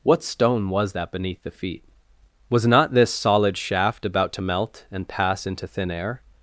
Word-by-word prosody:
What 165 0 +4
stone 115 -8 +1
was 100 +1 -1
that 85 -1 -6
beneath 95 -1 -6
the - - -9
feet? - - -9 0.7
Was 120 -1 +2
not 125 +3 +6
this 120 -1 +6
solid 105 -2 +3
shaft - - -1
about - - 0
to - - -6
melt 95 +3 -4
and 95 -1 -8
pass 95 +1 -1
into 95 -1 -6
thin 95 -2 -5
air? 105 +10 -6
100 Hz, 185 wpm, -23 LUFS, 95-120 Hz, 0.7 s, not